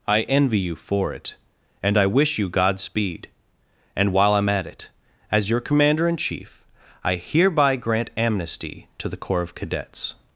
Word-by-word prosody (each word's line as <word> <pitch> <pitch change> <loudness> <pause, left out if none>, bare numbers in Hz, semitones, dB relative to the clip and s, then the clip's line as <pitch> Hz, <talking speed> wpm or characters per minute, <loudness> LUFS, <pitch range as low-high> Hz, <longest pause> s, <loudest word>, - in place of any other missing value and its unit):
I 105 +1 +4
envy 135 -3 +2
you 90 -3 -3
for 100 +5 -2
it, - - -6 0.5
and 100 +2 +3
I 100 - +6
wish 140 +7 +2
you 100 -3 0
Godspeed. 95 0 -1 0.7
And 100 0 +2
while 100 +2 +5
I'm 100 0 +2
at 100 -3 0
it, - - -6 0.4
as 105 -1 +2
your 115 +1 +2
Commander 150 +4 +3
in 170 0 0
Chief, - - -6 0.4
I 90 - +1
hereby 150 - +3
grant 115 -2 -1
amnesty 110 -7 -3
to - - -5
the - - -8
Corps 90 -2 -2
of 85 0 -8
Cadets. - - -5
105 Hz, 170 wpm, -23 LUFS, 95-135 Hz, 0.7 s, I